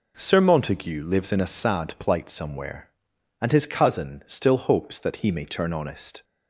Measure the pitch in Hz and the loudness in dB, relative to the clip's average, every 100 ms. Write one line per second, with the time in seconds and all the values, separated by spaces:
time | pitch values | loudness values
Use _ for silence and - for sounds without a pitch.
0 | _ - - 190 185 160 - 98 85 78 | _ -6 4 4 6 4 4 -4 -4 -8
1 | 80 95 90 98 90 - 117 92 87 - | -2 -2 0 0 0 0 0 -2 -6 -6
2 | - 87 - - 78 69 69 71 _ _ | -2 -2 0 -4 -4 -8 -10 -12 _ _
3 | _ _ _ _ 117 151 - - 135 92 | _ _ _ _ 2 2 2 2 2 2
4 | 71 71 - - 135 131 - 101 - - | -8 -12 -6 0 2 2 2 0 0 -6
5 | 85 - 107 82 73 - 85 80 76 76 | -6 -2 -2 -2 -6 -4 -4 -4 -8 -6
6 | - - _ _ | -6 -6 _ _